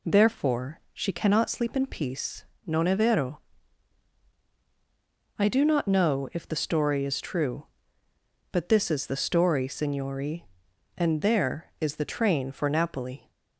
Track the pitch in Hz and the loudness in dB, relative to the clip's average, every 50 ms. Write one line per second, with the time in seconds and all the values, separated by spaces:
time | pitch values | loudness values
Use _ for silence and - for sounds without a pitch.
0 | _ 165 156 202 214 226 - - - 135 120 120 127 135 160 - _ _ _ - | _ 4 6 6 6 6 2 0 -2 -2 0 -2 -4 -8 -10 -14 _ _ _ -6
1 | - - 180 - - 196 202 220 233 - - - 240 233 - 262 269 262 - - | -4 -4 -4 0 2 4 4 4 2 0 -2 -4 -4 -4 -2 -2 -4 -4 -4 -6
2 | 151 127 127 - - - - - - - _ _ _ 190 156 160 165 175 190 202 | -4 -4 -4 -8 -10 -10 -12 -14 -18 -20 _ _ _ -2 0 0 2 2 2 2
3 | 214 233 226 175 131 127 147 - _ _ _ - _ _ _ _ _ _ _ _ | 2 2 2 2 0 -2 -6 -12 _ _ _ -20 _ _ _ _ _ _ _ _
4 | _ _ _ _ _ _ _ _ _ _ _ _ _ _ _ _ _ _ _ _ | _ _ _ _ _ _ _ _ _ _ _ _ _ _ _ _ _ _ _ _
5 | _ _ _ _ _ _ _ - 202 208 214 262 285 302 311 294 - 202 196 190 | _ _ _ _ _ _ _ 0 0 2 4 4 4 4 2 2 2 2 2 4
6 | 180 160 139 135 139 - - 170 - _ 156 - - - 170 156 151 147 143 139 | 4 2 2 0 -4 -4 -6 -8 -6 _ -6 -6 -4 0 0 2 2 2 2 0
7 | 139 139 135 - - - - 175 156 127 123 139 - _ _ _ _ _ _ _ | -2 -2 -4 -6 -8 -4 -2 0 0 0 -2 -6 -12 _ _ _ _ _ _ _
8 | _ _ _ _ _ _ _ _ _ _ - 180 165 - 220 208 - - 160 135 | _ _ _ _ _ _ _ _ _ _ -4 -4 2 4 2 2 2 0 -4 -4
9 | - - 139 - - - - 170 175 180 160 135 131 135 - - 151 143 143 139 | -2 -6 -6 -6 -4 0 2 2 2 2 2 0 -2 -4 -4 -4 -4 -2 -2 -2
10 | 135 135 135 135 139 147 160 170 - - - _ _ _ _ _ _ _ _ - | -4 -4 -6 -6 -4 -6 -6 -8 -10 -18 -20 _ _ _ _ _ _ _ _ -2
11 | 175 165 156 151 170 208 233 208 143 127 139 160 - _ _ _ 160 147 - - | 0 0 2 2 2 2 2 2 2 0 -2 -6 -10 _ _ _ -4 -4 -2 -4
12 | - - - - 226 214 170 139 131 135 135 - 147 143 147 160 170 160 - 139 | -6 -6 -2 0 2 2 2 2 0 -4 -4 -2 -2 0 0 0 -2 -2 -4 -8
13 | 123 127 127 131 _ _ _ _ _ _ _ | -8 -8 -10 -12 _ _ _ _ _ _ _